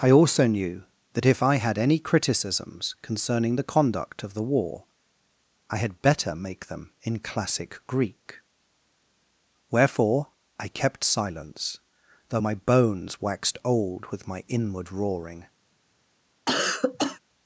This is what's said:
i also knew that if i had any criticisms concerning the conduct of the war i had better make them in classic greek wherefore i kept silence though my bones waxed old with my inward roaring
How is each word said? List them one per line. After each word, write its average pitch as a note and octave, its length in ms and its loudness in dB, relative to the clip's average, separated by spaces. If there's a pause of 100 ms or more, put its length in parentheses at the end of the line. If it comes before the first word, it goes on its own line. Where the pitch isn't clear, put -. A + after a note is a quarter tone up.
i C3 60 6
also C#3+ 380 8
knew F#2+ 380 -2 (280)
that A#2 140 2
if C3 160 4
i C#3 140 4
had A2+ 200 0
any C#3 220 2
criticisms - 1040 -2
concerning A#2 520 0
the C3+ 140 -4
conduct - 540 0
of G2+ 100 -12
the G#2+ 80 -6
war A2 440 -2 (840)
i A2 80 -4
had G2 240 -4
better C3 340 2
make F#2 320 -10
them D#2+ 240 -12 (120)
in A2 160 -2
classic - 640 -6
greek - 540 -4 (1300)
wherefore B2 600 2 (300)
i G#2 100 -12
kept - 340 -2
silence E2 760 -6 (500)
though A2+ 120 0
my G#2+ 140 0
bones G#2 640 2
waxed - 420 -4
old G2+ 440 -2
with - 200 -10
my F#2 220 -8
inward G2 420 -4
roaring F2+ 560 -6 (2000)